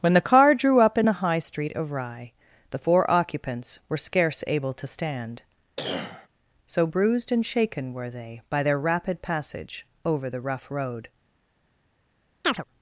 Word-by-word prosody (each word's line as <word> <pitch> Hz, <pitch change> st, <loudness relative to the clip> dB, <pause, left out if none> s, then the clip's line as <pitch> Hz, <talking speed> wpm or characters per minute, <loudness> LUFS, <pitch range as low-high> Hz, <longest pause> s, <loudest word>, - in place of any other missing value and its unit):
When 170 Hz, 0 st, +4 dB
the 180 Hz, -, +5 dB
car 275 Hz, +3 st, +9 dB
drew 265 Hz, 0 st, +5 dB
up 220 Hz, 0 st, +5 dB
in 225 Hz, -1 st, +4 dB
the 215 Hz, -5 st, +2 dB
High 170 Hz, -3 st, +1 dB
Street 150 Hz, -1 st, -4 dB
of 155 Hz, -2 st, -5 dB
Rye, 120 Hz, -3 st, -8 dB, 0.4 s
the -, -, -6 dB
four 175 Hz, +2 st, +3 dB
occupants 130 Hz, -8 st, -1 dB
were 155 Hz, -, -2 dB
scarce 160 Hz, -1 st, +2 dB
able 135 Hz, -3 st, -2 dB
to 140 Hz, -, -8 dB
stand, 125 Hz, -7 st, -5 dB, 1.2 s
so 170 Hz, -1 st, +1 dB
bruised 215 Hz, +9 st, 0 dB
and 230 Hz, -1 st, +2 dB
shaken 215 Hz, -, -2 dB
were 125 Hz, -1 st, -8 dB
they 115 Hz, -1 st, -13 dB
by 145 Hz, -1 st, -1 dB
their 145 Hz, 0 st, +2 dB
rapid 170 Hz, +3 st, -2 dB
passage 160 Hz, -5 st, -6 dB, 0.2 s
over 145 Hz, -6 st, -1 dB
the 125 Hz, 0 st, -7 dB
rough 135 Hz, 0 st, -7 dB
road. 130 Hz, -5 st, -6 dB
155 Hz, 155 wpm, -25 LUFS, 130-185 Hz, 1.2 s, car